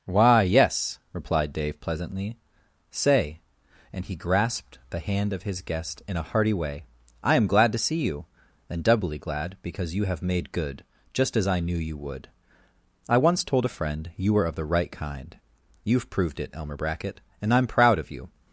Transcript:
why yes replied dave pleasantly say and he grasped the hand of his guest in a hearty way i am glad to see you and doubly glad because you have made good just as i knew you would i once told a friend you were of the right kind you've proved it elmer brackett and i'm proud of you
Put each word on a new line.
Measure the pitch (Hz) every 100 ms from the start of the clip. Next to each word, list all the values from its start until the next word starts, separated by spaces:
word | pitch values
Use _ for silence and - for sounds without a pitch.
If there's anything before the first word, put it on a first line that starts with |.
why | - 95 120 117
yes | 95 113 - - - - _
replied | 87 - 80 76
dave | 76 76 -
pleasantly | - 80 87 95 101 117 _ _ _ _ _
say | - 147 139 76 78 _ _ _ _ _
and | 95
he | -
grasped | 85 85 95 113 - - - _
the | 104
hand | - 101 104
of | 95
his | 104 90
guest | - 80 82 - -
in | 85
a |
hearty | 78 110 107
way | 98 76 73 - _ _ _
i | -
am | 143
glad | 104 98 117
to | 98
see | - 165
you | 120 73 - _ _ _ _
and | 87
doubly | 107 113 90 73
glad | - 73 85 95
because | 87 85 85
you | 90
have | 98 87
made | 90 90 73
good | 90 73 67 - _ _
just | - 131 113
as |
i | 95 90
knew | 85 85
you | 80 76
would | 71 67 - _ _ _ _ _ _ _ -
i | 123
once | 156 175
told | - 131
a | 113
friend | - 78 76 82 90
you | 95
were | 104
of | 85
the | 80
right | 76 85 87
kind | - 73 69 - - _ _ _ _
you've | - 123 -
proved | - 85 73
it | 73
elmer | 80 73
brackett | 73 78 80 98 - _ _
and | 104
i'm | 123 123
proud | - 120 92
of | 73
you | 65 73 _ _